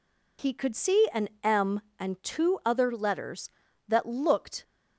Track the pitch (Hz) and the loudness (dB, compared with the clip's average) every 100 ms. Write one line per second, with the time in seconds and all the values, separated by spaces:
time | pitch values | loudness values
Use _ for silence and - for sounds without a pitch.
0 | _ _ _ - 277 262 269 - 392 403 | _ _ _ -4 -4 -2 -4 -2 2 4
1 | 440 226 208 _ 220 208 196 202 _ _ | 4 2 -4 _ 2 2 2 -2 _ _
2 | 190 185 - - 339 381 226 240 247 233 | -8 -6 -8 0 0 2 0 0 0 0
3 | 208 165 120 151 - _ _ _ - 220 | -4 -4 -6 -12 -14 _ _ _ 0 0
4 | - 240 311 214 - - - _ _ | 0 -2 2 0 -2 -16 -16 _ _